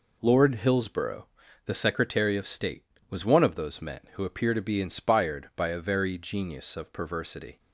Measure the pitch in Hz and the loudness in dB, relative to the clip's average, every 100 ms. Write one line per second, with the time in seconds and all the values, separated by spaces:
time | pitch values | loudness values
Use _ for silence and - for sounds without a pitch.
0 | _ _ 113 127 139 113 117 127 117 - | _ _ 4 6 6 4 2 2 0 -2
1 | 62 50 - _ - - - - 110 - | -4 -6 -14 _ -20 -14 -6 0 0 2
2 | 123 104 107 101 95 - 92 67 _ _ | 0 2 2 0 -2 -4 -4 -6 _ _
3 | _ 92 98 156 135 82 76 - 80 69 | _ -6 4 6 4 0 -8 -8 -10 -12
4 | _ - 95 - 117 110 98 101 92 - | _ -8 -6 -2 -2 0 -2 -2 -2 -2
5 | - 110 85 73 - - 85 85 87 98 | 2 2 2 -6 -10 -4 -4 -2 -2 -2
6 | 95 90 - 101 92 71 - - 78 - | -2 -4 -6 -6 -6 -6 -6 -6 -10 -10
7 | 82 82 80 - 69 - _ | -6 -6 -6 -8 -12 -20 _